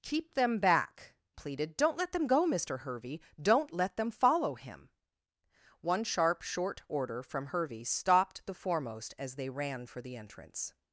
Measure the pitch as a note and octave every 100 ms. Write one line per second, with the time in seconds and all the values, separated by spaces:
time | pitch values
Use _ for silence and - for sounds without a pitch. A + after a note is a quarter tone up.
0 | - D4+ - - B3 A3+ F#3 D#3+ - -
1 | - _ _ - D3 C#3 D#3 - D#4 D#4
2 | F4 F4+ C#4 C4 F4 F#3 - C3 C#3 A#2+
3 | B2 D#3 - - D3+ B3 D4+ F3 F#3 -
4 | A3+ - B3 E4 A3 B2 C3 D2 - _
5 | _ _ _ _ _ _ _ _ E3 F#3
6 | A3+ - E3 E3+ - - F3+ - _ D3
7 | B2+ A#2 C3 C#3+ C#3+ F3 D#3 A2+ B2 -
8 | - F#3 G3 - - F#3 F#3+ E3+ B2+ A2
9 | - - C3+ C3 C3+ C3 C#3+ C3 B2 B2+
10 | B2+ B2 G#2 - D2+ - - _ _